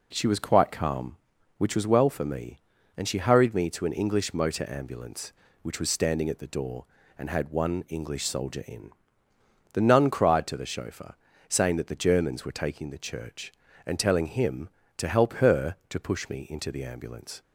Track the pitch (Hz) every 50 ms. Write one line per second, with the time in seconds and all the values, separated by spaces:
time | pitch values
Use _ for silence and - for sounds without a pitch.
0 | _ _ - - - 113 104 - - - 113 98 - - - - 82 78 67 64
1 | 64 62 - _ _ _ _ _ _ _ _ _ 101 104 - 110 101 107 113 120
2 | 135 143 - - 73 73 69 64 60 60 - _ _ _ _ _ _ _ _ -
3 | 98 - - 98 92 123 123 123 127 117 110 92 87 82 - - 92 82 71 82
4 | 101 104 104 104 98 - - 82 80 80 76 - - - 69 69 67 62 64 60
5 | 60 58 - - - - _ _ _ _ _ _ _ 82 - - 85 - - -
6 | 90 82 80 80 78 80 71 _ 73 71 - 73 67 64 62 62 - _ _ _
7 | _ _ _ - 67 - - 82 71 73 78 80 82 85 87 90 - _ 80 80
8 | 78 73 71 69 - - - 67 65 67 - 67 58 - - 55 50 53 _ _
9 | _ _ _ _ _ _ _ _ _ _ _ _ _ _ - 95 107 113 123 135
10 | 143 139 - - 104 85 80 80 78 - 80 64 64 - - - 60 55 - -
11 | - - - _ _ _ _ _ _ _ - - 98 90 85 82 80 - - -
12 | - 90 90 90 85 73 64 62 - 65 - - 80 73 71 - 78 73 69 67
13 | - - - 60 58 - _ - - - _ _ _ _ _ - _ - 90 90
14 | - 101 92 85 82 76 - 127 127 80 64 64 82 - _ _ _ _ _ -
15 | - 80 90 117 117 117 - - 131 127 - 69 67 80 92 _ _ _ - 78
16 | - - 98 - - - 69 67 - - 76 76 - 76 67 67 65 62 62 62
17 | 62 58 60 57 - - - - _ _